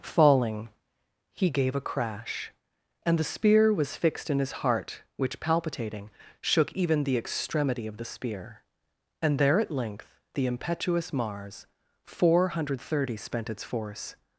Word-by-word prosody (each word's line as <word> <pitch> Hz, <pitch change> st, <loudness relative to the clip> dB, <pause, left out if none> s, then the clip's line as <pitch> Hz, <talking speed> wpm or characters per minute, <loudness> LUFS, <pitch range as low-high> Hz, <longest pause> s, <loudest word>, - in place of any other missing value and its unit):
Falling, 125 Hz, -8 st, +4 dB, 0.6 s
he 185 Hz, -, +1 dB
gave 135 Hz, -3 st, 0 dB
a 140 Hz, -, 0 dB
crash, 110 Hz, -3 st, -4 dB, 0.5 s
and 170 Hz, -1 st, +4 dB
the 160 Hz, -, +1 dB
spear 215 Hz, +6 st, +5 dB
was 150 Hz, -5 st, -1 dB
fixed 165 Hz, 0 st, 0 dB
in 140 Hz, -2 st, +2 dB
his 135 Hz, -1 st, -1 dB
heart, -, -, -1 dB
which, 130 Hz, -1 st, -2 dB
palpitating, 125 Hz, -11 st, -2 dB, 0.3 s
shook -, -, +3 dB
even 160 Hz, -5 st, +2 dB
the 135 Hz, -3 st, +1 dB
extremity 125 Hz, -1 st, -1 dB
of 105 Hz, -1 st, -9 dB
the 115 Hz, -, -7 dB
spear; 110 Hz, -7 st, -8 dB, 0.6 s
and 150 Hz, -3 st, +2 dB
there 145 Hz, +6 st, +5 dB
at 220 Hz, -, 0 dB
length 115 Hz, -8 st, -6 dB
the 135 Hz, -2 st, 0 dB
impetuous 170 Hz, +6 st, -2 dB
Mars 100 Hz, -6 st, -5 dB, 0.4 s
four 175 Hz, +2 st, +4 dB
hundred 145 Hz, -6 st, -3 dB
thirty 135 Hz, -5 st, -2 dB
spent 115 Hz, +1 st, -5 dB
its 110 Hz, -2 st, -6 dB
force. 110 Hz, -3 st, -6 dB
140 Hz, 145 wpm, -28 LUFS, 115-160 Hz, 0.6 s, spear